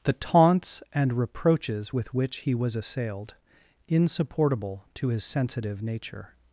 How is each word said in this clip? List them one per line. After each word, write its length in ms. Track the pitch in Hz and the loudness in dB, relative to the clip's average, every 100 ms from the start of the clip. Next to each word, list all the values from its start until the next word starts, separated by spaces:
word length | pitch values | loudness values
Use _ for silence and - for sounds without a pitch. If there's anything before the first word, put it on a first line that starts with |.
The 100 | - | -2
taunts 680 | - - 175 165 185 - - - | -2 4 6 8 6 0 -8 -4
and 200 | 143 139 | 0 0
reproaches 800 | 120 120 - 170 165 - 107 104 | 0 -2 0 2 2 0 -6 -4
with 240 | 131 - | -4 -2
which 240 | 123 131 - | -2 -4 -4
he 160 | 139 | -2
was 220 | 120 120 110 | 0 -2 -4
assailed 580 | 104 - 117 101 107 - _ _ _ _ _ | -6 -6 -6 -6 -12 -18 _ _ _ _ _
insupportable 960 | 165 170 - 147 - 147 120 98 98 _ | 2 2 0 -4 0 0 0 -4 -10 _
to 140 | - 131 | -4 -2
his 160 | 113 | -2
sensitive 580 | - 143 127 - 107 101 | -2 -2 -2 -2 -6 -6
nature. 520 | 110 113 - 101 98 _ _ | -6 -6 -8 -14 -18 _ _